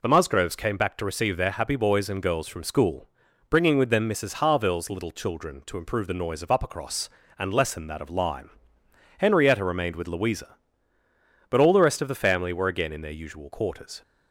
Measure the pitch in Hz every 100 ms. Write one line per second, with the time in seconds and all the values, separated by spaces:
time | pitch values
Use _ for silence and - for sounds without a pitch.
0 | 123 160 175 101 87 - 110 101 101 -
1 | 101 - 110 87 92 95 113 139 104 101
2 | 101 98 92 82 78 90 - - 101 73
3 | - _ _ _ _ 160 170 139 123 110
4 | 110 104 101 - 156 147 104 87 - 95
5 | 87 - 101 82 78 69 - 92 82 120
6 | 92 90 85 80 87 127 - 85 71 -
7 | - _ _ - 95 113 131 - 78 76
8 | 76 90 87 67 - - _ _ _ _
9 | _ _ 208 190 139 117 92 90 87 82
10 | 87 85 113 104 - _ _ _ _ _
11 | _ _ _ _ _ 127 156 196 160 -
12 | 135 135 98 92 90 87 95 87 80 78
13 | 78 78 78 78 73 - 110 - - -
14 | _ _ _